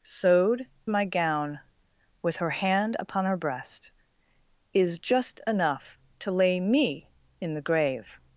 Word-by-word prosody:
Sewed 195 +8 +3 0.2
my 205 -1 +2
gown,' 155 -6 -1 0.6
with 170 -2 -1
her 170 -2 -1
hand 195 +7 +1
upon 190 0 -3
her 190 0 +1
breast, 150 -7 -4 0.8
'is 175 -3 +3
just 250 +5 +2
enough 165 - -1 0.2
to 195 - -3
lay 185 0 +3
me 225 +11 +1 0.3
in 165 -4 -4
the 150 - -6
grave. 140 - -1
180 Hz, 130 wpm, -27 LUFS, 155-195 Hz, 0.8 s, Sewed